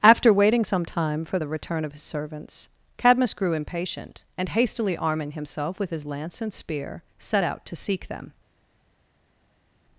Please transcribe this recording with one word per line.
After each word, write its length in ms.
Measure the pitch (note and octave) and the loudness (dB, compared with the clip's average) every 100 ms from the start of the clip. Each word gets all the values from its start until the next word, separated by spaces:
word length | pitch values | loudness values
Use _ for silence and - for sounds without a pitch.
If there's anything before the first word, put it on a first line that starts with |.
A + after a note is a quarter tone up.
After 300 | G#3 A3+ A#3+ | 8 8 6
waiting 320 | G3+ G#3 A#3+ | 6 6 4
some 220 | A3 F#3 | 2 0
time 400 | E3+ - D#3 D3+ | 0 -2 0 -2
for 160 | D#3+ F#3 | -2 -2
the 80 | D3 | -2
return 380 | D#3 - E3 | -6 -4 -4
of 80 | D3+ | -4
his 100 | D3 | -6
servants 680 | - D3+ D3+ D3+ - - - _ _ - | -6 -4 -6 -10 -10 -12 -12 _ _ 2
Cadmus 360 | B3 B3 B3+ | 4 6 2
grew 180 | - F#3 | 0 0
impatient, 720 | D#3+ D3+ F3 F3+ - F2+ - _ - | 0 -2 -4 -6 -6 -10 -16 _ -6
and 100 | F#3 | -2
hastily 480 | F3 B3+ - G#3 F3 | 2 0 0 -2 0
arming 360 | D#3+ D#3 D3 | 0 -2 -4
himself 460 | D3 D3 - D3+ F#3+ | -6 -8 -4 -4 -4
with 120 | G3 | -4
his 160 | D#3+ D3 | -4 -6
lance 340 | C#3+ D#3+ - | -6 -6 -6
and 100 | A3 | -6
spear, 520 | - - D3+ C#3 E3 _ _ | -6 -6 -6 -6 -10 _ _
set 260 | - G#3 | -2 0
out 220 | E3 - | 0 -4
to 100 | - | -8
seek 320 | E3 - F#3+ - | -6 -2 -4 -4
them. 280 | - - _ _ _ _ _ _ _ _ _ _ _ _ _ _ _ _ | -12 -12 _ _ _ _ _ _ _ _ _ _ _ _ _ _ _ _